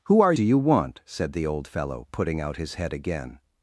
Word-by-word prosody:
"Who 205 +2 +7
are 190 -5 +8
do 155 - +2
you 125 +6 +6
want?" 135 - +3
said - - -5
the 80 +2 -3
old 75 -2 -4
fellow, 65 -4 -6
putting 80 -1 -2
out 75 0 -6
his 80 -2 -7
head - - -5
again. 70 -4 -6
80 Hz, 230 wpm, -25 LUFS, -, -, are